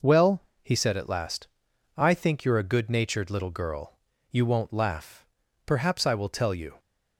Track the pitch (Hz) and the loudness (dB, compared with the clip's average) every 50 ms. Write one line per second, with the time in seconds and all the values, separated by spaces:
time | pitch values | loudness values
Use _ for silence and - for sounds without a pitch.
0 | - 135 151 160 175 190 202 175 _ _ _ _ _ - 123 - - 117 98 95 | 6 6 6 8 6 6 4 0 _ _ _ _ _ -2 -2 0 2 -2 -2 -2
1 | 65 - 95 87 82 80 - - - _ _ _ _ _ _ _ _ _ _ - | -4 -4 -4 -4 -4 -6 -10 -10 -12 _ _ _ _ _ _ _ _ _ _ 2
2 | 143 170 180 - - 170 151 - - 131 120 110 101 92 123 120 113 107 117 117 | 2 2 2 2 0 -2 -2 0 0 0 0 0 0 0 0 0 0 0 0 -2
3 | 113 - - 107 98 90 101 101 92 90 85 - 90 80 76 73 76 - _ _ | 0 -2 -2 -6 -4 -4 -4 -4 -4 -4 -6 -6 -6 -6 -6 -8 -10 -14 _ _
4 | _ _ _ _ _ _ - 120 120 117 120 113 107 - - 107 110 101 82 78 | _ _ _ _ _ _ 0 0 2 2 2 0 -2 -4 -2 -2 0 0 -2 -6
5 | - - - - _ _ _ _ _ _ _ _ _ - 151 123 135 180 180 - | -10 -16 -20 -20 _ _ _ _ _ _ _ _ _ -2 -2 0 0 -2 -2 0
6 | - 143 117 104 101 98 - - 123 107 92 87 80 73 - - _ _ _ _ | -2 -2 0 -2 -2 -6 -2 -2 -2 -2 -2 -4 -8 -12 -14 -18 _ _ _ _
7 | _ _ _ | _ _ _